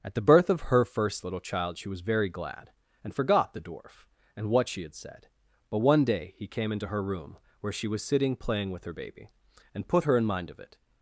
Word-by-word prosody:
At 95 - -12
the 120 - -1
birth 165 - +8
of 180 -5 +2
her 125 -2 +4
first 105 -3 -3
little 90 0 -6
child 85 -1 -4
she - - -9
was 95 -2 -8
very 110 +1 0
glad, - - -10 0.3
and - - -10
forgot - - +3
the - - -10
dwarf, - - -16 0.3
and 105 0 -6
what 125 +2 +3
she 95 - -6
had 80 -2 -13
said. - - -16 0.4
But 105 - -1
one 145 +4 +6
day 95 -6 -2
he 105 - -10
came 110 +1 -3
into 105 0 -5
her 105 0 -3
room, 95 -7 -7 0.2
where 105 - -5
she 110 - -4
was 105 0 -3
sitting 135 0 +1
playing 105 -5 -3
with 90 -1 -10
her 85 - -8
baby, - - -13 0.4
and - - -8
put 175 -1 +3
her 145 -4 +4
in 115 -2 +3
mind 90 -5 -3
of - - -18
it. - - -20
105 Hz, 240 wpm, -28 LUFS, 95-125 Hz, 0.4 s, birth